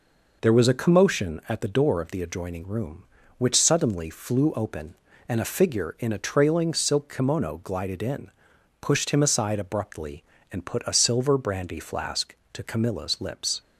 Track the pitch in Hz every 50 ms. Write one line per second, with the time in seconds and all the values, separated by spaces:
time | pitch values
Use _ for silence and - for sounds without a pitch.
0 | _ _ _ _ _ _ _ _ - 113 113 123 120 123 131 - - 175 170 180
1 | 190 175 - - 104 85 78 - _ - 113 - - 104 98 131 143 156 104 85
2 | 82 - - 95 87 82 - 92 87 87 85 85 82 95 104 117 104 73 78 87
3 | - _ _ _ _ _ _ _ 123 123 - - - - 156 170 165 120 101 87
4 | 80 80 - - - - 123 127 143 156 - 117 110 - - 78 76 78 - _
5 | _ _ - - _ - 123 113 101 - - - 190 180 127 101 85 80 - _
6 | 123 113 107 98 - - - 147 143 151 160 170 165 165 151 - - - 147 143
7 | - _ - - 131 131 151 165 110 78 76 82 - - 95 90 98 95 95 87
8 | 104 120 143 - - - _ _ _ _ _ _ _ _ _ _ - - 143 -
9 | - - - 147 147 139 - - 110 104 107 101 95 - - 104 95 _ - -
10 | 78 73 71 76 _ _ _ _ _ _ - 92 - - - - - - 85 -
11 | - - 120 123 127 143 139 135 127 104 95 92 90 85 82 78 - - - 80
12 | 78 80 - - - - - _ _ _ - - - - - 113 113 120 104 80
13 | 76 - - - 98 85 - _ - - - - _ _ _